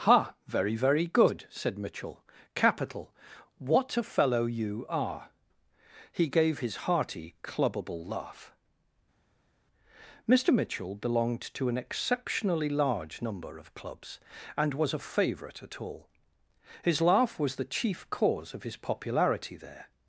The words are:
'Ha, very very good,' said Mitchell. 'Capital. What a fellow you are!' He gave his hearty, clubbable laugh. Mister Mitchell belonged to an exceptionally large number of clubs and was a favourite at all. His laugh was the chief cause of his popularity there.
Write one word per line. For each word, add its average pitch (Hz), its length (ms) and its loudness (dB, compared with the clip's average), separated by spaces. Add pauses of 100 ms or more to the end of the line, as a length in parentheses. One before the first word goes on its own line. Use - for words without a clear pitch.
'Ha, - 320 6 (140)
very 110 280 2
very 139 300 4
good,' 170 460 4
said - 260 -4
Mitchell. 101 480 -8 (300)
'Capital. - 580 0 (460)
What 190 380 2
a 233 60 0
fellow 120 440 2
you 113 420 -2
are!' 131 400 -4 (840)
He 170 160 0
gave 160 300 2
his - 320 -4
hearty, 101 540 -2
clubbable 101 600 -2
laugh. - 480 -8 (1800)
Mister 254 260 6
Mitchell 104 420 0
belonged 117 460 0 (140)
to 127 140 0
an 120 100 0
exceptionally 170 880 -2
large 127 540 0
number 85 340 -6
of 80 160 -18
clubs - 480 -12 (340)
and 147 200 0
was 147 180 0
a 151 60 -4
favourite 92 640 -2
at - 180 -14
all. 80 300 -10 (760)
His 165 160 2
laugh 196 380 4
was 147 180 0
the - 160 -6
chief - 380 -4
cause - 440 0
of 107 100 -10
his 117 120 -8
popularity 120 800 -2
there. 71 320 -16 (200)